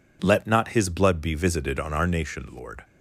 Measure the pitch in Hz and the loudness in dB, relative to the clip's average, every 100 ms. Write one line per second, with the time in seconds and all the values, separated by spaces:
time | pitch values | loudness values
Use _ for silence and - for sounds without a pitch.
0 | _ _ 92 104 - 110 110 117 92 85 | _ _ 2 2 4 0 2 0 0 2
1 | 98 85 80 76 90 82 67 67 78 76 | 2 2 -2 0 0 0 -4 -6 -4 -2
2 | 87 85 78 69 65 62 62 57 - _ | 0 0 -4 -10 -14 -16 -16 -16 -20 _